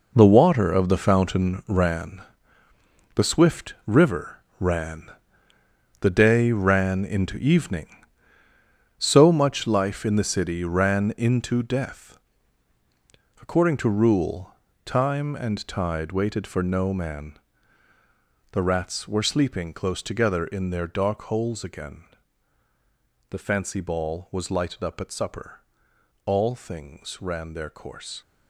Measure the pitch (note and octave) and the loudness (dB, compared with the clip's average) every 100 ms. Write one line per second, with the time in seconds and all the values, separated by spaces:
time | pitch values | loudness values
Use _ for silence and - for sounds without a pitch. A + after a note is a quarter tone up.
0 | _ A#2 G2+ G#2+ F3 C3+ F2+ F#2 F#2 F#2 | _ 8 10 10 8 4 2 2 2 0
1 | - F#2+ F#2 F#2+ F#2 F#2 - F#2 F2 E2 | 4 2 2 0 -2 -4 -2 2 2 0
2 | E2+ F#2+ - _ _ _ _ _ _ _ | -8 -16 -20 _ _ _ _ _ _ _
3 | _ - G#2 - E3+ - - - - A2+ | _ -2 0 4 4 4 -16 -14 2 4
4 | E3+ E2 - - _ _ F2+ E2+ D#2+ D#2+ | 4 2 -8 -20 _ _ 0 0 -4 -12
5 | - - _ _ _ _ _ _ _ _ | -18 -20 _ _ _ _ _ _ _ _
6 | G2 F2+ A2 A#2 A#2+ A2 F#2+ G2 F#2+ F#2+ | 0 4 4 6 2 2 2 2 2 -2
7 | G2 G2+ F#2 - C3+ E3+ - E2+ - - | -2 -2 -2 -2 2 2 0 -8 -10 -20
8 | _ _ _ _ _ _ _ _ _ _ | _ _ _ _ _ _ _ _ _ _
9 | - C#3 E3 D#3+ C#3 - - G#2 G2 - | 2 6 8 6 0 -2 0 0 0 -2
10 | A2+ G#2 G2 - E2+ E2+ F2 F2+ G2 G2 | -2 0 0 -2 -4 -4 -2 0 2 2
11 | G2+ - A#2 B2 - B2 A#2 B2 C3 - | -2 -2 0 0 0 -4 -2 -4 -6 -14
12 | - - _ _ _ _ _ _ _ _ | -20 -20 _ _ _ _ _ _ _ _
13 | _ _ _ _ - E3 F3 C#3 A#2+ G#2 | _ _ _ _ -4 0 2 2 0 2
14 | A#2 G2 D#2 F2 F#2 _ _ _ - B2+ | 4 4 0 -6 -14 _ _ _ -4 -2
15 | C#3 C#3+ D3 C#3+ A#2 G#2 - - F2 D#2+ | -2 -4 -6 -6 -6 -6 -6 -6 -4 -4
16 | D#2+ F#2 G#2 G#2 F#2+ F#2 F2+ F#2 F#2+ F#2+ | -4 -2 -2 -4 -4 -4 -2 -2 -2 -4
17 | E2 D2 D2 - _ _ _ _ _ _ | -6 -10 -14 -20 _ _ _ _ _ _
18 | _ _ _ _ _ - F2+ F#2 F2 - | _ _ _ _ _ -4 0 -2 -4 -12
19 | - G#2 G#2+ D3 C#3 G2 E2+ - F#2+ F2+ | -6 -4 -2 0 -2 -2 -10 -6 -6 -6
20 | - G2+ A2+ F2+ E2 G2 F#2 F2+ E2+ - | -8 -2 0 0 -4 -6 -4 -4 -6 -2
21 | G2 G#2+ - A2 A#2 A2 F2+ - D2 D2+ | -2 -4 -6 -4 -4 -6 -12 -14 -16 -16
22 | _ _ _ _ _ _ _ _ _ _ | _ _ _ _ _ _ _ _ _ _
23 | _ _ _ F#2+ - G2+ F#2 G2 E2+ E2 | _ _ _ -12 -4 -4 -4 -8 -6 -6
24 | D#2 E2+ F2+ F#2+ E2+ F#2 F2 - E2+ - | -6 -8 -8 -10 -4 -4 -4 -8 -10 -10
25 | F#2+ - G#2+ - - - _ _ _ _ | -12 -8 -8 -8 -18 -20 _ _ _ _
26 | _ _ - G2 A2 B2 - E2+ C#2 D#2 | _ _ -2 0 0 -4 -12 -12 -14 -18
27 | - - F#2 E2+ D#2+ D#2+ D2+ - - - | -16 -10 -8 -8 -8 -10 -12 -12 -18 -16
28 | - - _ _ | -16 -16 _ _